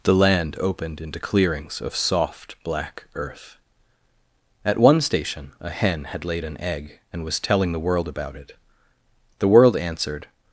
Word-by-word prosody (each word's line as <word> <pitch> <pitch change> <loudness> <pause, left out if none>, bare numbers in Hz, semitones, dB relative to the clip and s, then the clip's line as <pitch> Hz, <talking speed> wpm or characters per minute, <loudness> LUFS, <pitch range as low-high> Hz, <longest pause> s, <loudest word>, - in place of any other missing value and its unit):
The 95 - +5
land 95 -5 +3
opened 80 -5 -4
into 80 -3 -9
clearings 80 -6 -1
of - - -7
soft - - -1
black - - -6
earth. - - -10 1.1
At 105 +1 0
one 145 +7 +8
station 70 - -2
a - - -8
hen 80 -6 -1
had 75 - -9
laid 85 -1 -4
an 75 -2 -10
egg 75 -5 -7
and 85 -1 -7
was 80 -1 -2
telling 95 -4 +1
the 80 - -4
world 85 0 0
about - - -8
it. - - -18 0.8
The 100 - +2
world 120 +3 +9
answered 80 -3 -5
85 Hz, 160 wpm, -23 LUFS, 80-95 Hz, 1.1 s, world